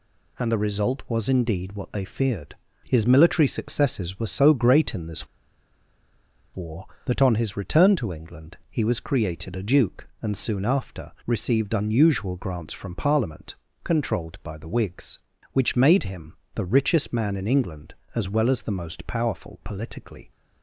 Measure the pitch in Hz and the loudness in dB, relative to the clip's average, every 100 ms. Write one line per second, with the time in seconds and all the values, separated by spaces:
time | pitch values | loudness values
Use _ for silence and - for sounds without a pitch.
0 | _ _ _ - 117 110 107 101 104 131 | _ _ _ -6 -2 0 0 0 -2 -2
1 | - 113 120 131 120 92 95 104 90 107 | -2 -2 2 2 2 -2 -4 -8 -6 -6
2 | 95 - 135 98 73 - _ _ - 120 | -6 -2 -2 -2 -8 -20 _ _ 0 2
3 | 107 131 170 - 143 - - - 143 - | 6 6 6 4 2 2 0 2 4 2
4 | 87 98 113 - 143 135 117 143 151 92 | -2 -4 0 4 4 4 4 4 2 -6
5 | 80 78 - _ _ _ _ _ _ _ | -6 -6 -6 _ _ _ _ _ _ _
6 | _ _ _ _ _ - 82 80 - - | _ _ _ _ _ -10 -8 -10 -12 -10
7 | - - 135 113 110 - 98 156 190 196 | -4 2 2 2 -2 -4 0 4 4 4
8 | 107 80 82 78 80 - _ - 110 120 | -2 -8 -12 -14 -14 -18 _ -2 0 0
9 | - 131 101 85 - 90 101 139 98 - | 0 0 0 -4 -8 -8 0 2 2 -4
10 | - _ 107 104 - 101 104 135 - - | -20 _ -2 2 2 0 0 -2 -4 -12
11 | 76 - - 117 - 113 104 107 104 110 | -12 -12 -2 0 2 2 0 -2 0 4
12 | 160 139 101 92 98 87 78 - 95 87 | 4 2 -4 -4 -4 -6 -6 -6 -6 -4
13 | 143 147 90 76 - - _ _ - 160 | 0 0 -2 -8 -14 -16 _ _ -2 -2
14 | - 98 80 - 80 78 80 113 101 - | 0 -4 -4 -12 -12 -10 -4 -2 -2 -4
15 | - - _ _ _ 135 120 123 135 185 | -8 -8 _ _ _ 0 0 4 4 4
16 | 95 92 78 - _ - 92 127 - 160 | 2 -6 -12 -18 _ -6 2 2 4 2
17 | - 120 107 98 98 139 101 76 - - | 2 0 -2 -2 0 0 0 -8 -16 -20
18 | _ 120 92 107 113 131 - 95 82 - | _ -2 0 0 2 0 0 -4 -2 -2
19 | - 113 117 92 - - - 98 113 - | -2 -2 -2 -4 -10 -8 -6 -4 -6 -8
20 | - 71 - _ _ _ | -10 -16 -18 _ _ _